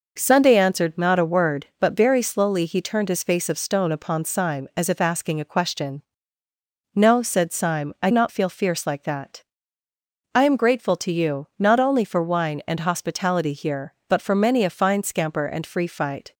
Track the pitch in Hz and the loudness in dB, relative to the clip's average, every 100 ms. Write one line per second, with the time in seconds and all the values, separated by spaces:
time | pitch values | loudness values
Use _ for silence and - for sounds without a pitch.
0 | _ - - 269 269 220 190 185 170 165 | _ -8 2 6 6 6 4 2 -2 0
1 | 175 180 160 180 165 143 - _ 180 190 | 0 2 2 2 0 -2 -8 _ -2 2
2 | 233 262 226 - 202 190 170 190 - 214 | 2 2 0 -2 0 0 -2 -4 -2 -4
3 | 196 175 - 175 - 151 - 196 175 156 | -2 -2 0 -2 -2 -6 -2 0 0 -2
4 | - 160 160 - 175 143 135 - 175 180 | -4 -4 -4 -4 -4 -4 -6 -4 -2 0
5 | 175 170 - 156 151 180 175 - 143 139 | -2 -2 -4 -6 -2 -2 -2 -6 -8 -8
6 | _ _ _ _ _ _ _ _ _ 202 | _ _ _ _ _ _ _ _ _ 2
7 | 214 240 233 190 175 - 175 156 147 - | 4 4 2 0 0 -2 -2 -2 -6 -4
8 | 190 233 233 - 185 - 190 165 - 143 | 0 2 0 -2 -4 -2 -2 -2 -4 -4
9 | - 143 135 - _ _ _ _ _ _ | -6 -8 -10 -20 _ _ _ _ _ _
10 | _ _ _ 240 285 269 233 254 - 175 | _ _ _ 2 2 4 2 2 0 -2
11 | - 170 160 139 143 _ 202 233 262 269 | -2 0 0 -2 -10 _ 2 4 4 0
12 | 202 180 165 175 160 147 - 165 170 170 | 0 -2 0 -2 -2 -4 -6 -4 -2 -4
13 | - - 185 180 151 143 156 139 143 _ | -6 -4 -2 0 -2 -4 -6 -6 -10 _
14 | _ 185 - 196 220 254 185 - 190 202 | _ -2 0 2 2 2 0 0 0 0
15 | - - 156 156 143 - 156 185 170 - | -2 -4 -4 -4 -4 -6 -6 -6 -6 -4
16 | 147 139 - | -6 -6 -14